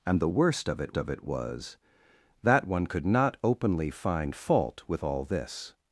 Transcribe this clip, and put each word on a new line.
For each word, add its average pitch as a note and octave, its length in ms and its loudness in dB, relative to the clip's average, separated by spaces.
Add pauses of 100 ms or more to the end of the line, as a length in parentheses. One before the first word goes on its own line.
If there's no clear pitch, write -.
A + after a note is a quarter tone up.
And F2+ 140 4
the D#2+ 100 4
worst C#3+ 400 2
of D2+ 120 -4
it D2 160 -6
of D#2 120 -2
it C#2 160 -6
was, B1 520 -6 (680)
that B2 240 4
one F2+ 200 0
could E2 200 -2
not B2 360 2
openly G2 480 2
find D#2 440 -2
fault F2+ 520 0
with E2+ 160 -2
all C#2 220 -2
this. - 500 -6 (180)